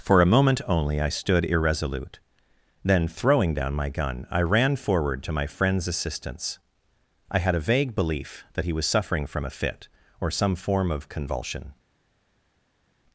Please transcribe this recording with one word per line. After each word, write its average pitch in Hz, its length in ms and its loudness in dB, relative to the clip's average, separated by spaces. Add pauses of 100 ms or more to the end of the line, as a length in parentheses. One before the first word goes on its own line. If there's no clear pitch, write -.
"For 95 180 6
a 87 120 6
moment 135 360 4
only 76 320 2
I 76 100 0
stood 87 360 0
irresolute, 78 720 -2 (680)
then 90 240 4
throwing 113 460 2
down 71 220 -2
my 71 140 -2
gun 67 420 -4
I 87 100 0
ran 113 340 2
forward 73 480 0
to - 80 -8
my 73 140 -2
friend's 95 420 0
assistance. - 720 -8 (720)
I - 80 -2
had 87 160 2
a 80 140 0
vague 127 260 0
belief 80 500 -2 (120)
that 80 100 -2
he 85 80 -2
was 78 140 -2
suffering 80 420 0
from 73 180 -6
a 69 60 -6
fit, - 400 -8 (320)
or 85 80 0
some 98 260 0
form 95 360 0
of 71 180 -6
convulsion. 69 640 -6 (1400)